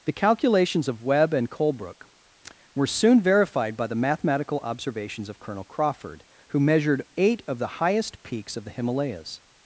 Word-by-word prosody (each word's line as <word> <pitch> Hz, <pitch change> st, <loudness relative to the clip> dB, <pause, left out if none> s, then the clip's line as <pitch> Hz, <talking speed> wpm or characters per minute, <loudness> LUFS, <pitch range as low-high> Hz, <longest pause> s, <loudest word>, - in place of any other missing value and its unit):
The 155 Hz, -, -2 dB
calculations 200 Hz, -, +3 dB
of 115 Hz, -4 st, -5 dB
Webb 145 Hz, +5 st, +3 dB
and 125 Hz, -6 st, 0 dB
Colebrook, 150 Hz, -7 st, -4 dB, 0.7 s
were 140 Hz, 0 st, 0 dB
soon 235 Hz, -, +6 dB
verified 185 Hz, -, +2 dB
by 120 Hz, -, -2 dB
the 115 Hz, -, -6 dB
mathematical 145 Hz, +3 st, -1 dB
observations 110 Hz, -3 st, -7 dB
of 105 Hz, -, -13 dB
Colonel 100 Hz, -3 st, -11 dB
Crawford, 150 Hz, +5 st, -5 dB, 0.2 s
who 145 Hz, -, -1 dB
measured 150 Hz, -1 st, +3 dB
eight 210 Hz, +6 st, +2 dB
of 135 Hz, -4 st, -5 dB
the 125 Hz, -, -6 dB
highest 200 Hz, +6 st, -1 dB
peaks 115 Hz, -3 st, -9 dB
of 115 Hz, -, -9 dB
the 105 Hz, -, -14 dB
Himalayas. 120 Hz, -, -5 dB
140 Hz, 160 wpm, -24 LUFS, 115-165 Hz, 0.7 s, soon